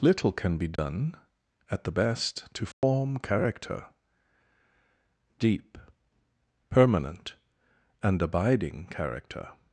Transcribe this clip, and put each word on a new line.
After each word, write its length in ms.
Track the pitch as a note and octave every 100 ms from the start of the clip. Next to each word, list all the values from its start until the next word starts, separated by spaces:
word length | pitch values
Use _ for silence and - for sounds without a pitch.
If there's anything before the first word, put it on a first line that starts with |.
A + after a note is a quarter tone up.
Little 280 | C#3+ F#3+ A#2
can 260 | - F2+ D#2+
be 100 | E2+
done, 480 | D#2+ D2 E2 D#3 - _ _ _ _ _
at 140 | G2+
the 80 | -
best, 600 | E2+ A2+ A2+ - - -
to 100 | -
form 540 | A2 - C3+ C3+ C3+ C3+
character 680 | - G2+ E2 - - G1+ - _ _ _ _ _ _ _ _ _ _ _ _ _ _ _
deep, 400 | A2 G#2 - - - _ _ _ _ _ _ _ _
permanent, 640 | C3 B2+ F#2+ C#2 F2 - - _ _ _ _ _ _
and 200 | G#2 F#2
abiding 640 | E2 F2 G#2 B2+ E2 - F2
character. 640 | - D2+ A#1+ _ - G1+ - _